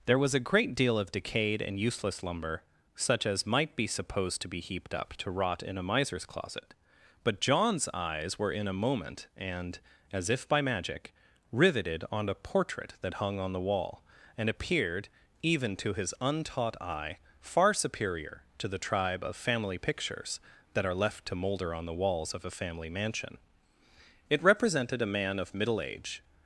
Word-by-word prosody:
There 125 +1 +7
was 140 0 +4
a 140 - +6
great 205 - +4
deal 125 -4 +4
of 100 -2 -1
decayed 105 +1 +1
and 100 -1 -3
useless 105 -4 -1
lumber, 80 -3 -5 0.3
such - - +3
as 100 -1 +2
might 150 +8 +3
be 115 -3 +1
supposed 95 -2 -1
to - - -3
be 90 -1 -6
heaped 90 +1 -8
up - - -4
to 100 - -4
rot 90 -1 0
in 95 - -7
a 95 - -4
miser's 105 -1 +1
closet; - - -9 0.5
but - - +1
John's - - +5
eyes 80 +5 -3
were 105 -1 +1
in 105 -1 -2
a 95 0 -3
moment, 130 +5 -1
and 90 -2 -6 0.3
as 95 -3 -2
if 125 +3 +1
by 150 - +6
magic, 130 -5 -2 0.4
riveted 135 - +4
on 105 -2 -1
a 95 - -1
portrait 95 -4 -1
that - - -4
hung 100 -1 -1
on 95 0 -3
the 90 - -2
wall, 100 +2 -1 0.4
and - - +2
appeared, - - +1 0.4
even 135 - +2
to 105 +1 -1
his 100 -4 -2
untaught 130 -4 -1
eye, 75 0 -5 0.2
far - - +6
superior - - -1 0.2
to - - -3
the - - -5
tribe 95 -1 0
of - - -5
family 110 -7 0
pictures - - -3 0.3
that 100 - +2
are 90 -1 0
left 105 +3 0
to - - -3
molder 95 -2 -2
on 80 0 -7
the 85 0 -6
walls 95 -5 +1
of - - -8
a - - -6
family 85 -2 -6
mansion. 105 +6 -3 0.9
It 150 0 +5
represented 155 - +5
a 100 -3 -1
man 100 -1 +1
of 90 - -4
middle 105 +2 +1
age. - - -6
100 Hz, 180 wpm, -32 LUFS, 90-120 Hz, 0.9 s, There